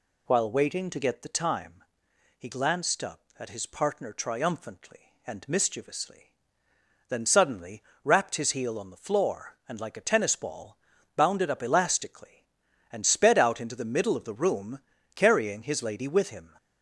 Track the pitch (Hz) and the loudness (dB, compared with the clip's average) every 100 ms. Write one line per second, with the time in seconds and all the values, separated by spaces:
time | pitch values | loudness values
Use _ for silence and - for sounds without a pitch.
0 | _ _ - 123 110 123 147 180 185 147 | _ _ 2 2 2 0 0 0 -6 -2
1 | 131 - - - 165 113 85 87 _ _ | -2 -4 -8 -4 -2 -2 -6 -20 _ _
2 | _ _ _ _ 123 127 139 175 165 - | _ _ _ _ -12 -2 0 0 -2 -4
3 | 104 85 _ - 113 110 - - 147 - | -6 -10 _ -16 -12 -10 -12 -2 -2 -2
4 | 123 - 127 117 165 165 - 95 - - | -12 -8 -6 -2 -2 -2 -8 -16 -20 -20
5 | _ _ - 104 - 180 - 120 - - | _ _ -12 -10 -4 -2 -2 -4 -12 -12
6 | - - _ _ _ _ _ _ _ _ | -12 -14 _ _ _ _ _ _ _ _
7 | _ 120 113 208 165 104 87 104 _ _ | _ -4 4 4 4 0 -10 -16 _ _
8 | 135 180 - - 143 135 120 113 95 90 | 2 2 2 -4 -2 -2 -4 -6 -10 -16
9 | - 202 151 85 - _ - 113 110 110 | 0 2 2 -2 -12 _ -14 -10 -10 -10
10 | - 220 190 - 98 80 104 _ _ _ | 0 0 2 -2 -4 -10 -16 _ _ _
11 | _ - 156 196 139 135 120 160 175 - | _ 2 2 4 -2 -2 2 2 4 -2
12 | - - - _ _ _ _ _ _ 117 | -4 -14 -20 _ _ _ _ _ _ -2
13 | - - 214 208 120 117 117 117 113 135 | 0 6 6 8 4 2 -8 -6 -2 0
14 | 214 139 - 104 180 113 101 131 _ _ | 0 -2 -4 -2 0 0 -6 -14 _ _
15 | _ - 202 196 104 104 113 147 117 104 | _ 2 4 4 0 -6 -4 -4 -4 -6
16 | 139 180 185 95 82 _ _ _ | 0 0 0 -8 -18 _ _ _